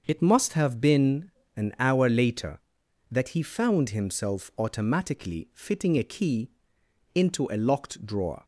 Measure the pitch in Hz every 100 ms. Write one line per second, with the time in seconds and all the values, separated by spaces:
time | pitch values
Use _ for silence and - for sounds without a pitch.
0 | - 151 170 240 - 160 147 117 143 147
1 | 135 139 180 _ _ - 104 - 131 131
2 | 127 117 123 120 80 73 _ _ _ _
3 | _ 120 131 165 151 - 233 190 127 104
4 | 98 - 104 98 - - 110 - 107 160
5 | 180 135 92 82 - - - 202 190 151
6 | - - 180 113 113 _ _ _ _ _
7 | _ 175 185 180 139 107 113 135 - -
8 | 107 101 87 -